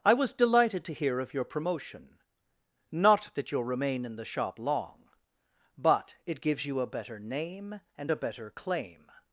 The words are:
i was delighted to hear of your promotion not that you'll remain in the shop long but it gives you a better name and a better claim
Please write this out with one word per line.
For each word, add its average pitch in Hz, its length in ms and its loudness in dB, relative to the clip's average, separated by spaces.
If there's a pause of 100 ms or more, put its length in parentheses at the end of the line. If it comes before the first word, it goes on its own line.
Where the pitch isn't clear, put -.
i 220 120 8
was 254 180 0
delighted 233 540 4
to 160 80 -6
hear 131 260 0
of 127 140 -6
your 131 120 0
promotion - 720 -6 (720)
not 202 440 4
that 139 160 -4
you'll 127 140 0
remain 127 400 -2
in 113 100 -10
the 110 100 -8
shop 110 340 -4
long 117 500 -4 (680)
but 135 380 2 (100)
it - 160 -6
gives 151 240 0
you 139 140 -2
a 123 80 0
better 113 320 -8
name 175 640 -8 (160)
and 147 140 -6
a 156 40 2
better 113 400 -6
claim 113 560 -6 (220)